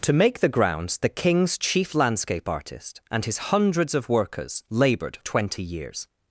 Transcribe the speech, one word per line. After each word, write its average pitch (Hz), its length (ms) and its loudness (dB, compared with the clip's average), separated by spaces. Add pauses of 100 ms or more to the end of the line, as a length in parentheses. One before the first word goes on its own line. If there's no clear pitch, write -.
To 151 120 2
make 208 260 4
the 165 100 4
grounds 90 480 0
the - 160 0
King's 175 460 2
chief - 340 -2
landscape 113 560 0
artist - 520 -10 (100)
and 113 120 -2
his - 300 -4
hundreds 180 400 2
of 143 160 -2
workers 101 640 -2
laboured 113 480 0
twenty 101 460 -4
years. 80 420 -10 (240)